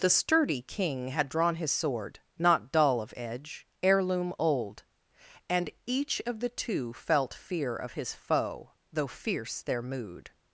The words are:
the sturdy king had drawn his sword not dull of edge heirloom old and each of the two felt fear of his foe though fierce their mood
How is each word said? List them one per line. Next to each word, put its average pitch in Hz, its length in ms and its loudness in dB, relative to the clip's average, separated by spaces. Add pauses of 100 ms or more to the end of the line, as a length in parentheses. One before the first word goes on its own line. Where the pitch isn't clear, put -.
the 185 80 4
sturdy 190 540 2
king 135 460 -2
had 139 200 0
drawn 165 260 2
his 165 160 -2
sword 117 500 -2 (180)
not 151 320 4
dull 139 300 6
of 110 140 -8
edge 120 520 -8 (160)
heirloom 185 560 2
old 127 440 0 (640)
and 175 220 0 (160)
each 262 400 -2
of 226 140 -4
the 240 100 -2
two 139 440 -2
felt 143 420 0
fear 143 420 -4
of - 180 -6
his - 220 -6
foe 107 560 -2 (220)
though 151 140 0
fierce - 540 -6
their 123 200 -2
mood 120 500 -8 (220)